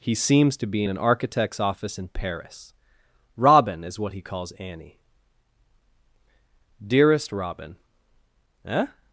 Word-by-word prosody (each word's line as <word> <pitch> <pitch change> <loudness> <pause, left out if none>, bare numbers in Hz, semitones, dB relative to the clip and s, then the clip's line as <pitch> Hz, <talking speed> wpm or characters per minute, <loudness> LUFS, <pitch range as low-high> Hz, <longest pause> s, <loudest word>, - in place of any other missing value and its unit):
He 115 - -2
seems 140 +4 +4
to 120 - -5
be 105 0 -3
in 105 - -1
an 95 - -5
Architect's 115 -1 -1
office 100 0 -4
in 95 - -9
Paris! - - -11 0.6
'Robin' 125 - +5
is 90 +4 -11
what 105 -2 -6
he 95 - -12
calls 90 -1 -10
Annie! 90 -5 -16 1.8
'Dearest 145 +5 +3
Robin'" 90 -3 -8 0.9
"Eh?" - - -2
105 Hz, 125 wpm, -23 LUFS, 95-130 Hz, 1.8 s, Robin